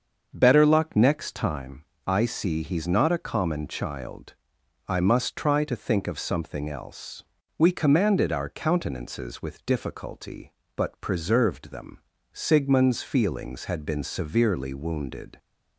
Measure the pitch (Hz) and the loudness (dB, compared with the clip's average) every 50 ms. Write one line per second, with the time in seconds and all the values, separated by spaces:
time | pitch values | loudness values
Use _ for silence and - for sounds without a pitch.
0 | _ _ _ _ _ _ - 131 127 123 135 151 151 151 156 156 156 - - 107 | _ _ _ _ _ _ 0 4 6 6 8 8 8 8 6 4 2 2 4 4
1 | 117 135 151 - - - _ - - 92 76 71 65 65 69 69 _ _ _ _ | 6 6 4 0 -6 -12 _ -2 -2 -2 -2 -2 -6 -10 -14 -14 _ _ _ _
2 | _ - 95 98 117 117 - - - 95 80 80 78 80 90 82 78 87 87 107 | _ 0 0 2 0 0 -2 -4 -2 -2 -2 -2 -2 -2 -4 -4 0 2 2 2
3 | 135 165 175 170 _ - - 110 95 85 78 76 76 - - - - 80 71 69 | 2 2 0 -2 _ -4 -2 0 0 0 -2 -4 -6 -8 -6 -6 -6 -6 -6 -8
4 | 62 53 50 50 - - _ _ _ _ _ _ _ _ _ _ _ - 95 90 | -8 -10 -12 -14 -18 -20 _ _ _ _ _ _ _ _ _ _ _ -2 0 2
5 | 90 98 117 127 - - _ - - 151 143 147 151 - 127 - - - 117 101 | 4 4 4 2 0 -4 _ -4 -2 0 0 0 0 -2 -6 -8 -2 0 0 0
6 | - - 80 - - - 95 85 80 - - 73 73 76 73 62 50 50 - - | 0 -2 -6 -6 -4 -2 -2 -2 -2 -4 -6 -6 -6 -4 -6 -8 -10 -12 -16 -16
7 | - - - - _ _ _ _ _ _ _ - 156 185 180 - - 143 139 165 | -16 -16 -16 -18 _ _ _ _ _ _ _ 2 2 2 2 2 2 4 4 4
8 | 202 214 208 156 101 78 76 71 71 73 _ - - 156 175 - - 78 67 62 | 4 4 2 2 2 0 0 -2 -4 -6 _ -4 0 0 0 2 0 -2 -4 -6
9 | 62 - - - 64 60 62 - - 78 - - _ - 127 120 - 82 - - | -8 -10 -8 -8 -8 -8 -8 -8 -8 -10 -10 -8 _ -2 -2 -2 -2 -8 -8 -8
10 | - 58 53 - - - 52 50 - - _ _ _ _ _ - 98 - _ _ | -10 -10 -10 -12 -12 -12 -12 -12 -14 -18 _ _ _ _ _ -4 -4 -4 _ _
11 | - - 98 85 80 87 110 127 123 95 71 - - - 71 58 50 50 - - | -4 -2 -2 -2 0 0 2 2 2 2 0 -4 -14 -14 -12 -12 -12 -14 -18 -20
12 | _ _ _ _ _ _ _ - - - 160 151 139 139 135 131 131 131 120 - | _ _ _ _ _ _ _ -12 0 2 4 4 4 4 4 6 6 4 2 0
13 | - - - 131 110 90 67 58 53 60 65 - - - 90 78 73 80 78 73 | -6 -2 0 0 2 2 -2 -4 -6 -8 -10 -8 -6 -4 -4 -4 -2 -4 -2 -2
14 | 71 - - - 85 76 80 113 120 110 92 67 65 67 67 69 73 82 80 76 | -4 -4 -4 -6 -6 0 2 2 2 2 0 -2 -4 -6 -6 -6 -4 -4 -2 -2
15 | 71 64 - 60 53 53 - - _ _ _ _ _ _ _ | -4 -6 -6 -10 -12 -14 -18 -20 _ _ _ _ _ _ _